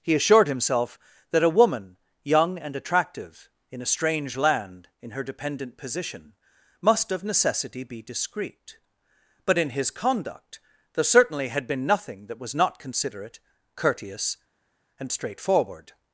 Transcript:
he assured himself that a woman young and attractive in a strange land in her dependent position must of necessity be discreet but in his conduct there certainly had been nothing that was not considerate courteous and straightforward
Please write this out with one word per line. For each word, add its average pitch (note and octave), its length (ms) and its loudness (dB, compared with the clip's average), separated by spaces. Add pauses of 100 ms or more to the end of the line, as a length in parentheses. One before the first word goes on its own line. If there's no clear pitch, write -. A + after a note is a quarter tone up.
he D#3+ 140 2
assured G#3 320 6
himself B2 500 -2 (340)
that D#3+ 120 4
a E3+ 60 6
woman D3+ 480 2 (260)
young D#3+ 340 2
and C#3+ 180 -10
attractive C3+ 760 -4 (200)
in B2 120 -10
a A#2+ 120 -2
strange D3+ 420 -2
land A2 540 0 (120)
in A#2+ 100 -12
her C3 120 -8
dependent C3+ 540 -8
position A2+ 560 -8 (480)
must G#3+ 300 2
of F3+ 120 -4
necessity D#3 600 0
be A#2+ 180 -12
discreet - 760 -10 (680)
but F3+ 120 6
in D#3+ 120 2
his C3 220 -2
conduct G#3 680 -4 (340)
there D#3+ 100 0
certainly D3+ 460 4
had B2 180 -6
been C3 180 -4
nothing B2+ 400 -2
that A2+ 140 -12
was B2 160 -8
not E3+ 240 0
considerate A#2 600 -8 (360)
courteous A2 600 -4 (600)
and C3 120 -8
straightforward G#2 840 -2 (200)